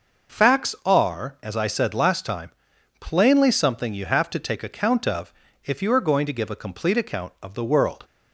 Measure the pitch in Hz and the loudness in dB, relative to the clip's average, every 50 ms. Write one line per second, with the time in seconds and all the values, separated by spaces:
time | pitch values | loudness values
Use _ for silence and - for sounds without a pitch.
0 | _ _ _ _ _ _ - - 208 240 269 269 269 - - - _ 185 196 151 | _ _ _ _ _ _ 0 4 4 4 4 2 -2 -8 -10 -6 _ 2 4 4
1 | 110 92 82 82 107 139 - _ - 110 101 110 110 104 - - 131 107 104 110 | 4 2 -2 -6 -10 -10 -10 _ -10 -6 -4 -2 -2 -2 0 0 -2 0 0 2
2 | 143 180 185 - - - 101 85 82 82 _ _ _ _ _ _ _ _ _ _ | 2 2 0 0 -4 -6 -6 -6 -8 -14 _ _ _ _ _ _ _ _ _ _
3 | - - 160 170 208 254 285 277 277 262 214 - - 135 123 - 127 113 104 98 | -10 -2 0 4 4 6 6 6 4 4 2 2 2 0 0 0 -6 -6 -4 -6
4 | 98 85 127 143 160 - - 147 - - 117 - - - - - - 220 254 233 | -2 0 0 0 0 -2 -4 -6 -4 -4 -6 -6 -6 -12 -6 -2 0 2 2 2
5 | - - 95 85 90 - _ _ _ _ _ _ _ - 139 - 190 208 247 262 | 0 -2 -2 -2 -6 -10 _ _ _ _ _ _ _ -8 -6 -4 -2 0 0 0
6 | 202 160 143 139 147 143 139 117 110 101 107 - - 101 90 - - 170 214 240 | 2 2 0 0 0 -2 -2 -4 -4 -4 -6 -8 -8 -10 -10 -2 -2 0 0 0
7 | - - - 95 87 - _ _ - 95 98 120 117 113 147 147 123 87 - - | -2 -2 -6 -6 -6 -8 _ _ -16 -10 -8 -6 -2 0 2 2 2 0 -2 -8
8 | - _ _ _ _ _ | -20 _ _ _ _ _